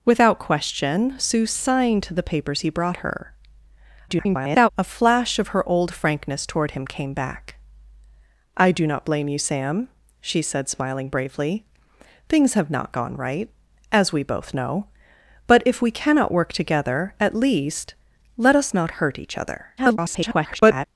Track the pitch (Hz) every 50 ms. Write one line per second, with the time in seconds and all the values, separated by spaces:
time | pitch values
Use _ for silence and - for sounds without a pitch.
0 | _ 240 233 226 240 226 185 - - - 160 147 - - - - 143 139 147 190
1 | 233 262 269 262 - - - 226 226 220 - - - 269 254 262 254 240 220 202
2 | - - 170 180 - - 170 151 - 147 147 - - 160 156 170 170 175 175 -
3 | - - - - - - - _ - - - - - _ - _ - - - -
4 | - - - 165 - 208 190 135 135 - 294 247 240 208 - - 185 - - -
5 | 240 233 240 247 240 - - - 196 - - 196 - - 175 175 180 170 - -
6 | - 156 151 143 - - 139 143 - - - 165 151 151 - 135 135 131 - -
7 | 143 135 139 143 131 131 - - - - - - - - - - - - - -
8 | - - - _ - _ _ _ _ _ _ - 185 180 170 175 165 151 147 -
9 | - 160 156 147 143 147 143 143 - - 151 135 135 139 156 208 254 - _ _
10 | _ _ _ _ - - - 175 151 - - 143 139 - - - 135 131 131 135
11 | 135 135 - 135 131 135 - - 143 151 190 220 _ _ _ _ _ _ _ _
12 | - _ _ _ _ _ - 311 277 254 - 214 165 147 151 127 127 - - 127
13 | 120 - - 135 127 127 139 170 220 - _ _ _ _ _ _ _ _ - 208
14 | 190 - - 147 139 - 120 - - - - 139 123 123 135 190 202 _ _ _
15 | _ _ _ _ _ _ - - _ - 240 240 - 247 240 - 240 233 226 -
16 | - 202 202 285 226 - - 175 165 - - - 165 - 165 147 139 127 127 143
17 | 180 196 - _ 214 202 - 220 254 277 240 151 139 147 - - - - - _
18 | _ _ _ _ _ _ _ - 226 262 277 285 277 - - 185 165 165 - -
19 | 165 143 - - - - - - - - - - - - _ - 262 247 220 214
20 | 170 170 - - 170 226 - 170 156 - - - 220 220 214 131 151 _ _